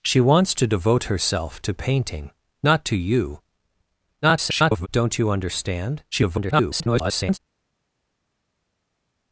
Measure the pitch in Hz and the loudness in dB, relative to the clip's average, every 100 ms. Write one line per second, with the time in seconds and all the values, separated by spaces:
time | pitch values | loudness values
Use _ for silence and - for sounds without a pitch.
0 | - 131 123 160 185 - 117 104 98 123 | 2 4 6 4 2 0 0 2 2 2
1 | - 98 - 92 82 - - 95 - 135 | 0 -2 -2 -2 -4 -6 -6 -4 -2 -2
2 | 120 80 73 _ _ _ 147 156 - 104 | -2 -8 -12 _ _ _ 0 0 0 -2
3 | 87 120 78 73 _ _ _ _ _ _ | 0 0 -2 -8 _ _ _ _ _ _
4 | _ _ 151 165 - - 160 90 90 120 | _ _ 2 2 0 2 2 2 0 0
5 | 117 - 110 101 92 - - 87 101 151 | 0 0 0 0 -2 -6 -4 -4 -4 -6
6 | _ - 98 87 98 151 92 - 117 117 | _ 0 0 0 0 0 0 -2 0 0
7 | 90 - 98 196 _ _ _ _ _ _ | 0 -2 -2 -4 _ _ _ _ _ _
8 | _ _ _ _ _ _ _ _ _ _ | _ _ _ _ _ _ _ _ _ _
9 | _ _ _ | _ _ _